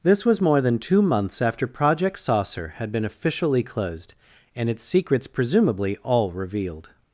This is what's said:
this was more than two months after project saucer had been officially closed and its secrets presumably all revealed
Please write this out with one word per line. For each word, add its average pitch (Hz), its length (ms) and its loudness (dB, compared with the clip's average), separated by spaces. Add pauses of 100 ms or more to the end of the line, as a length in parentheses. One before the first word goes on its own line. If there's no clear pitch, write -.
this 196 220 2
was 226 160 2
more 151 220 4
than 120 160 2
two 190 240 2
months 113 400 0
after 117 240 -2
project 160 520 -2
saucer 95 580 -2
had 110 140 -8
been 110 140 -2
officially 139 580 -2
closed 87 520 -6 (420)
and 117 140 -2
its 117 120 -6
secrets 143 440 0
presumably 120 760 0
all 117 300 2
revealed 92 580 -6 (240)